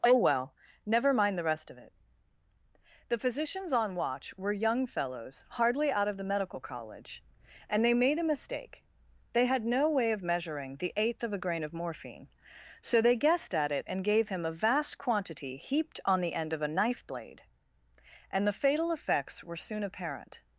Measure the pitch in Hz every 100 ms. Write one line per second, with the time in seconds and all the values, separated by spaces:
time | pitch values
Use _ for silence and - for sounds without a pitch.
0 | 247 254 170 135 131 _ - - - 233
1 | 269 254 202 185 165 156 - 123 - _
2 | _ _ _ _ _ _ _ _ _ -
3 | _ 233 254 233 302 381 381 254 214 180
4 | 147 131 - - 190 208 220 240 262 170
5 | 135 127 117 - - - 233 254 302 208
6 | 202 196 190 202 185 135 - 123 110 101
7 | - - - _ - - - 214 233 240
8 | 254 302 320 294 - 131 - - _ _
9 | - - _ 233 247 262 220 247 302 294
10 | 226 214 175 175 170 147 135 139 175 -
11 | 220 226 226 202 185 170 151 165 170 156
12 | 127 80 139 _ - - - - - 233
13 | 226 240 294 339 - 170 147 143 - 190
14 | 190 214 214 185 165 165 214 269 294 -
15 | - 214 - 156 135 131 - 285 302 -
16 | - 185 175 - 160 156 151 160 226 247
17 | - 127 104 65 - _ _ _ _ -
18 | - - - 196 202 202 277 302 330 330
19 | - 156 135 - - 165 - 214 202 -
20 | 170 131 - - _